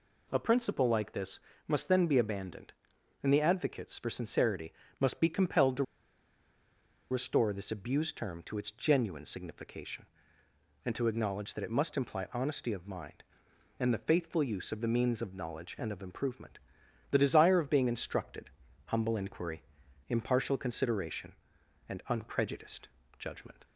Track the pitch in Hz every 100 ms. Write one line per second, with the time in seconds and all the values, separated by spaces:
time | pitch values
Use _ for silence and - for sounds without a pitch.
0 | _ _ _ 135 - 240 - - 127 113
1 | 107 104 95 - - - - 151 - 185
2 | 170 135 110 101 95 - - _ _ _
3 | _ _ 139 143 151 185 - - 90 -
4 | 120 - 117 - 120 92 82 _ - _
5 | 131 - 165 175 185 - 135 127 135 _
6 | _ _ _ _ _ _ _ _ _ _
7 | _ 127 - 139 110 98 - 107 98 139
8 | 156 - 104 85 - 107 - - - 143
9 | 110 76 73 92 87 - - 80 73 -
10 | - _ _ _ _ _ _ _ 123 113
11 | 117 110 107 98 101 - 101 117 160 -
12 | 123 95 95 123 135 - 123 98 92 92
13 | 76 - - _ _ _ _ _ 127 110
14 | - 170 - 170 139 98 - 107 113 117
15 | 123 110 104 95 82 80 82 - 120 95
16 | 92 - 135 - - - _ _ _ _
17 | _ 139 139 156 170 185 143 143 127 117
18 | - 117 - - - - - - - 117
19 | 113 110 95 - 85 80 _ - - -
20 | _ 117 - 127 - 135 127 - 120 107
21 | 82 - 87 - _ _ _ _ - 95
22 | - 117 - - 107 - - - - _
23 | _ _ - 78 - - -